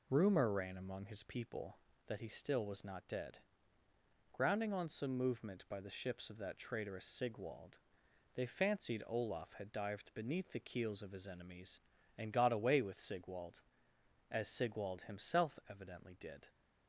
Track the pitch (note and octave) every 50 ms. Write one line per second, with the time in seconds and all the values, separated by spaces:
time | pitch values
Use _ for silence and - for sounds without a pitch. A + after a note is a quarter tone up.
0 | _ _ C3 C#3+ F3+ G#3 G3+ E3 B2+ G#2+ G2+ G2 F#2 F#2 F#2+ F#2+ F#2+ F#2+ F#2+ G2
1 | G2 G2 A2 G2+ - - - A#2+ A#2 _ - - - - - - _ _ _ _
2 | _ - A2 G2 A2+ G#2 - - - - C#3+ B2 G#2+ G2+ G2 - - G2+ F#2+ F2+
3 | _ - A2 G2 E2 C2+ - - - _ _ _ _ _ _ _ _ _ _ _
4 | _ _ _ _ _ _ - - C3 D3+ G3 G#3+ A3+ G#3+ G3+ F#3 F3 D#3+ - -
5 | D3 C3+ C3 B2+ B2+ C3 A#2+ - - G#2 F#2+ F2+ - _ G2+ G2 F#2+ G2+ - -
6 | - B2+ A#2+ - - - G#2 A2+ G2+ F#2 - - - - B2 A2 G#2 G2+ F#2+ F#2
7 | - - - - B2+ A#2+ A2 A2 F#2+ E2 C2 B1 - F2+ - - _ _ _ _
8 | _ _ _ _ _ _ _ - B2+ A#2+ - - F#3+ G3+ G#3 G3 - - A#2 G#2+
9 | - - A2+ A#2+ A#2+ A2 F#2+ D#2+ D#2+ - - - G2+ G#2 - G#2+ G2+ G#2 G#2 G2
10 | - - _ A2+ A2 A#2+ D#3 F#3 F3+ - - A#2 - - - B2 A#2 A2 G#2 F#2+
11 | G#2 F#2+ G2+ F#2+ F#2 G2 F2+ F2 F2 F2+ F2 F2+ F#2 - - - _ _ _ _
12 | _ _ _ - A2+ A2 G#2 B2 B2 B2 A#2 G#2 G#2+ B2 D3 C#3+ A2 G2 F2+ -
13 | - - G#2 F#2 F2 - F#2 F2+ F2 E2+ - - _ _ _ _ _ _ _ _
14 | _ _ _ _ _ _ - A2+ G#2 - - - B2+ A2+ G#2+ A2 G#2 F#2+ F#2 F#2
15 | - - G#2 F#2+ - - - F3 F3 C#3+ - - _ - G#2 G2+ F#2+ F#2 F2+ -
16 | - F2+ F2+ - - D#2+ C#2+ C#2+ - - _ _ _ _ _ _ _